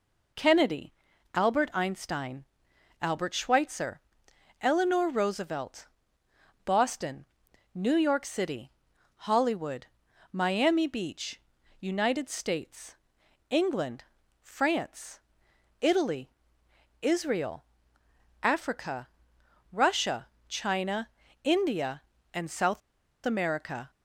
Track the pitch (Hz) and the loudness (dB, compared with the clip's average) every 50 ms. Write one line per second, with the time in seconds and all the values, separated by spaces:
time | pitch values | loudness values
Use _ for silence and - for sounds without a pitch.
0 | _ _ _ _ _ _ _ - - 311 320 339 302 196 156 139 - - _ _ | _ _ _ _ _ _ _ 2 6 6 6 8 6 4 2 -6 -8 -14 _ _
1 | _ _ _ _ _ _ - 175 196 233 233 294 302 - - 185 185 190 190 - | _ _ _ _ _ _ 0 2 2 2 4 2 0 0 0 -2 -2 -2 -4 -8
2 | - - 175 147 135 127 127 135 139 _ _ _ _ _ _ _ _ _ _ _ | -8 -6 -6 -6 -4 -6 -10 -12 -16 _ _ _ _ _ _ _ _ _ _ _
3 | - 165 160 151 180 180 - - - - 247 277 302 - - - 160 123 - - | -2 -2 -2 -2 -4 -4 -4 -6 2 4 4 4 4 0 -4 -6 -6 -6 -6 -12
4 | _ _ _ _ _ - _ _ _ _ _ _ - 254 302 349 370 359 359 359 | _ _ _ _ _ -20 _ _ _ _ _ _ 2 2 4 4 4 2 2 2
5 | 359 339 269 226 202 202 196 - 190 160 165 143 131 - - - - _ _ _ | 2 0 2 0 0 0 0 -4 -8 -6 -6 -6 -6 -8 -12 -20 -20 _ _ _
6 | _ _ _ _ _ _ _ _ _ _ _ _ _ - 190 208 247 247 - - | _ _ _ _ _ _ _ _ _ _ _ _ _ 2 4 4 4 2 0 -6
7 | 190 147 135 139 139 _ _ _ _ _ _ _ _ _ _ 180 185 233 302 330 | -6 -8 -8 -10 -18 _ _ _ _ _ _ _ _ _ _ -2 0 2 2 4
8 | 320 294 277 277 - - - - 190 - 143 117 120 - _ _ _ _ _ _ | 4 4 2 0 -2 -6 -4 -4 -4 -4 -4 -10 -10 -16 _ _ _ _ _ _
9 | _ _ _ _ - 214 214 233 262 247 226 180 160 147 135 123 - _ _ _ | _ _ _ _ -2 2 2 2 4 2 0 -2 -4 -6 -6 -8 -10 _ _ _
10 | _ _ _ _ - _ - 185 185 185 190 202 254 320 330 330 320 285 - 226 | _ _ _ _ -20 _ -4 -2 0 0 2 4 4 4 4 4 2 0 -2 -4
11 | 185 147 - - - - - _ _ _ _ _ _ _ _ _ - 190 190 196 | -6 -6 -6 -8 -12 -12 -12 _ _ _ _ _ _ _ _ _ -6 -4 -2 0
12 | 208 233 262 302 262 - - - - - 175 156 - _ - - - - - _ | 2 2 0 0 -4 -6 -10 -8 -4 -2 -2 -4 -4 _ -18 -20 -20 -20 -20 _
13 | _ _ _ _ _ _ _ _ _ _ 247 311 370 381 294 202 151 127 117 127 | _ _ _ _ _ _ _ _ _ _ 0 2 2 2 0 -2 -2 -4 -6 -12
14 | - _ _ _ _ _ _ _ _ - - - 269 302 339 226 139 - _ - | -16 _ _ _ _ _ _ _ _ -20 -2 0 2 2 2 0 -2 -6 _ -18
15 | - - - - _ _ _ _ _ _ _ _ _ _ _ _ - 302 359 381 | -18 -18 -20 -20 _ _ _ _ _ _ _ _ _ _ _ _ 2 4 4 4
16 | 320 220 151 131 131 _ _ _ _ _ _ _ _ _ _ _ _ _ _ _ | 2 0 -2 -4 -6 _ _ _ _ _ _ _ _ _ _ _ _ _ _ _
17 | - 269 339 349 - 302 226 180 143 110 82 - _ _ _ _ _ _ _ _ | 0 0 0 2 0 -2 -2 -2 -2 -4 -6 -10 _ _ _ _ _ _ _ _
18 | _ _ _ _ _ _ _ _ - - - - - - 226 - - 165 135 123 | _ _ _ _ _ _ _ _ 0 0 0 0 -2 -6 -8 -6 -6 -8 -8 -8
19 | 127 _ _ _ _ _ _ _ _ _ _ _ _ _ - 190 262 349 392 - | -10 _ _ _ _ _ _ _ _ _ _ _ _ _ 0 2 2 2 2 0
20 | - 190 135 117 - _ _ _ _ _ - - - 208 190 190 185 196 196 214 | -2 -2 -4 -4 -6 _ _ _ _ _ -10 -6 -2 0 0 0 0 -2 -2 -4
21 | 226 _ _ _ _ _ _ _ - 269 339 392 403 330 220 165 143 131 135 147 | -6 _ _ _ _ _ _ _ 2 2 2 4 2 0 0 0 -2 -4 -4 -8
22 | _ _ _ _ _ _ - 175 170 160 - - 190 180 208 - _ _ _ _ | _ _ _ _ _ _ -8 -6 -6 -6 -2 0 0 0 0 -2 _ _ _ _
23 | _ _ _ _ - 247 226 208 180 165 156 151 _ - 147 120 127 - _ _ | _ _ _ _ -4 -2 0 0 0 0 -2 -2 _ -8 -8 -8 -10 -12 _ _